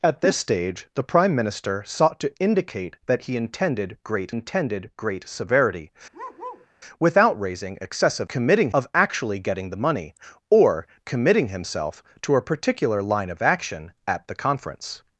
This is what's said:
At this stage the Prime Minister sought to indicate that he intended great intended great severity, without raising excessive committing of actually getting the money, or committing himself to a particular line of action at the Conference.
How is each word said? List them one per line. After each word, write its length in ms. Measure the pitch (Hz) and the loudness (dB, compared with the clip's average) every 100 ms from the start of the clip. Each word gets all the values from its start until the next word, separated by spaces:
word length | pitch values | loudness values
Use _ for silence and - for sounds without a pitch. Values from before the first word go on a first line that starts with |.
At 180 | 170 147 | 2 4
this 140 | 190 | 0
stage 520 | 269 - 98 90 90 - | 0 -2 0 0 -6 -8
the 80 | - | -6
Prime 320 | 131 175 190 | 2 2 4
Minister 480 | 135 107 - - 98 | 2 0 -4 -6 -6
sought 360 | 104 - 160 - | -8 2 2 2
to 120 | 147 _ | -6 _
indicate 560 | 190 196 - 101 90 - | 2 2 0 -8 -8 -10
that 200 | - 123 | -2 -2
he 120 | - 123 | -2 -4
intended 640 | 113 - 185 110 95 98 | -4 -2 0 0 -4 -8
great 320 | - 107 92 | -6 -4 -4
intended 600 | 117 - 190 139 101 95 - | -8 -4 -4 -2 -4 -8 -6
great 320 | 110 95 - | -6 -6 -10
severity, 640 | - 98 131 117 87 78 _ - - 508 - 494 453 _ _ - - | -10 2 4 4 0 -14 _ -20 -16 -16 -14 -16 -16 _ _ -20 0
without 400 | 165 180 226 107 | 2 6 4 4
raising 360 | 98 90 95 95 | -6 -6 -10 -10
excessive 480 | 95 - 165 - 101 | -12 0 0 0 -6
committing 420 | 131 120 214 147 | -2 2 4 4
of 120 | 147 123 | 0 0
actually 460 | 165 196 - 117 101 | 0 2 0 -4 -4
getting 320 | 101 95 92 | -4 -4 -6
the 140 | 92 | -4
money, 280 | 143 127 76 _ - - _ | -2 -2 -6 _ -20 -20 _
or 360 | 220 139 80 - _ - | 8 8 4 -8 _ -6
committing 420 | 123 135 214 120 | 0 4 4 0
himself 540 | 95 - 85 76 - _ _ | -6 -6 -6 -6 -8 _ _
to 140 | - | 0
a 80 | 135 | 0
particular 580 | - 156 - 247 131 104 | 2 -2 -2 0 0 0
line 300 | 101 104 92 | 0 0 -2
of 100 | 85 | 0
action 520 | 123 175 - 92 82 _ - | 0 0 -4 -10 -12 _ -4
at 200 | 87 - | -4 -6
the 80 | |
Conference. 680 | - 135 139 - - - - _ | -4 -2 -2 -6 -12 -14 -14 _